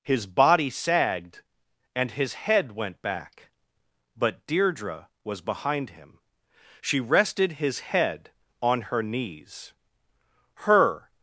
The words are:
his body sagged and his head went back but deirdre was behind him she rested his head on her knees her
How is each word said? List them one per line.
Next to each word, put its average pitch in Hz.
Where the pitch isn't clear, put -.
his 123
body 139
sagged 110
and 127
his 135
head 190
went 101
back 90
but 113
deirdre 143
was 104
behind 127
him 78
she 139
rested 175
his 143
head 101
on 120
her 113
knees 107
her 165